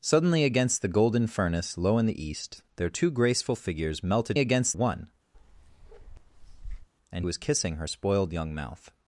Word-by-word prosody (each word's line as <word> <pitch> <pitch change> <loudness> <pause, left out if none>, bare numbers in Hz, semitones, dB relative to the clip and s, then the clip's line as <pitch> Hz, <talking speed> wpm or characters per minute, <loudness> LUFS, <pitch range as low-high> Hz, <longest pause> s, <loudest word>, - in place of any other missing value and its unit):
Suddenly 160 0 +4
against 125 -2 +3
the - - -1
golden 115 +4 +3
furnace 85 -6 -2
low 100 +6 +2
in 115 - +2
the 110 - -4
east 75 -1 -9
their 85 -1 -2
two 175 - 0
graceful 125 -1 +2
figures 80 -6 -5
melted 115 +9 +1
against 125 -2 +3
one, - - -2 2.0
and 90 +1 -6
was 85 -1 -3
kissing 115 - -1
her 80 -1 -7
spoiled 95 +3 -1
young 80 -2 -5
mouth. 75 -3 -11
100 Hz, 150 wpm, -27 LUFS, 85-125 Hz, 2.0 s, Suddenly